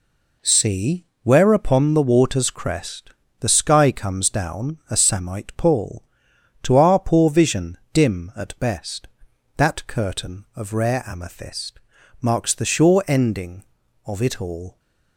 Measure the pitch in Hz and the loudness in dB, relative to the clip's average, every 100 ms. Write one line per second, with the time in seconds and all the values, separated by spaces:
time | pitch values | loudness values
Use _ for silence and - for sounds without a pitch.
0 | _ _ _ _ - - 113 95 110 180 | _ _ _ _ 0 0 0 -2 -2 -4
1 | _ _ 113 139 202 214 - 131 147 156 | _ _ 4 6 6 2 2 2 4 2
2 | 131 120 127 131 123 - - 85 - - | 4 4 4 0 -4 -6 -8 -8 -10 -16
3 | - _ _ _ 113 - - 151 143 - | -20 _ _ _ -2 0 4 4 4 2
4 | 104 95 - 110 85 85 131 160 _ 117 | -6 -4 -4 -4 -6 -8 -10 -10 _ 0
5 | - 95 90 98 - - 170 135 95 - | 0 0 -6 -10 -12 -2 0 2 -2 -12
6 | _ _ _ _ _ _ - 131 165 190 | _ _ _ _ _ _ 2 4 6 4
7 | - 165 160 151 160 98 85 87 _ 156 | 2 4 4 4 2 0 -8 -14 _ 2
8 | 143 90 87 104 101 - 123 87 - - | 2 0 -8 -12 -12 -6 -6 -6 -10 -14
9 | - _ - _ _ - 143 - - - | -16 _ -20 _ _ -2 -2 -2 -8 -4
10 | 98 - 92 95 - - 101 110 113 123 | -4 -6 -10 -14 -16 -14 -6 -2 -2 -2
11 | 107 92 87 - - - - _ _ _ | -6 -14 -14 -14 -14 -12 -14 _ _ _
12 | _ - 120 117 - - 117 - 165 190 | _ -6 -2 -2 -2 -4 -4 4 4 4
13 | - 135 120 98 87 90 _ _ _ _ | 2 0 0 -2 -10 -16 _ _ _ _
14 | - 98 127 - 90 85 90 _ _ _ | -12 -4 -4 -4 -8 -8 -12 _ _ _
15 | _ | _